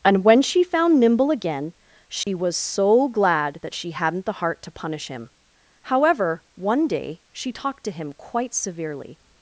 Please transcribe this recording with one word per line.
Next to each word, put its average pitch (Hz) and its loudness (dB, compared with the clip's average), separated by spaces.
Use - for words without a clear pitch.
And 190 4
when 226 8
she 359 2
found 330 4
Nimble 233 4
again 165 -4
she 196 -2
was 175 -2
so 214 4
glad 175 0
that 160 -10
she - -8
hadn't 165 -4
the 214 -4
heart 165 -4
to - -16
punish 156 -8
him. 117 -14
However, 262 0
one 220 0
day 147 -6
she - -10
talked - -8
to 220 -6
him 151 -10
quite - -6
severely. 160 -8